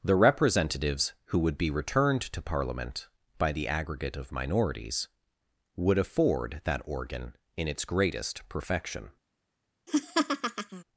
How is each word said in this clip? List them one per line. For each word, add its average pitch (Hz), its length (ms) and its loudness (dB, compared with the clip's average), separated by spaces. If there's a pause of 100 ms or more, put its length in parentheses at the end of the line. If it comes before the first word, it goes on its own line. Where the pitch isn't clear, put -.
The 95 120 4
representatives 82 960 2 (120)
who - 120 0
would 80 220 2
be 82 100 2
returned 131 540 2
to - 180 -8
Parliament 64 640 -4 (300)
by 78 140 2
the 73 160 -2
aggregate 71 500 -4
of 67 140 -10
minorities 67 760 -2 (680)
would 92 240 4
afford 76 640 0
that 69 220 0
organ 64 500 -6 (200)
in 82 120 -2
its 73 180 -4
greatest 87 640 0
perfection. - 600 -4 (1900)